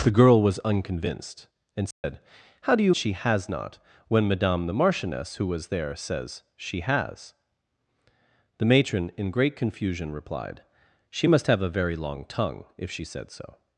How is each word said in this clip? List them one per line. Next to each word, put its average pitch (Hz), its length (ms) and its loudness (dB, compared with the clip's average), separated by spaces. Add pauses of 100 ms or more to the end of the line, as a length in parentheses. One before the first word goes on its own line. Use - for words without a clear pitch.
The 104 140 4
girl 123 240 8
was 101 240 4
unconvinced, 92 800 -4 (300)
and 98 100 -2
said, - 340 -10 (400)
"How 277 120 2
do 214 100 2
you 185 120 6
she - 180 -2
has 104 380 0
not, 58 260 -6 (300)
when 110 200 4
madame 92 380 2
the 85 80 -4
marchioness, 101 640 -2
who 104 100 -4
was 85 220 -4
there, 76 280 -4
says 65 480 -8 (140)
she - 240 -8
has?" - 540 -6 (1200)
The 113 80 -2
matron 113 500 4
in 98 160 -4
great 135 240 0
confusion 90 560 -4
replied, 64 520 -10 (480)
"She - 160 -2
must 160 180 4
have 107 160 2
a 95 80 -2
very 87 280 -2
long 71 280 -8
tongue, 67 400 -4 (140)
if 85 120 -8
she 82 140 -10
said - 240 -12
so." - 300 -20 (180)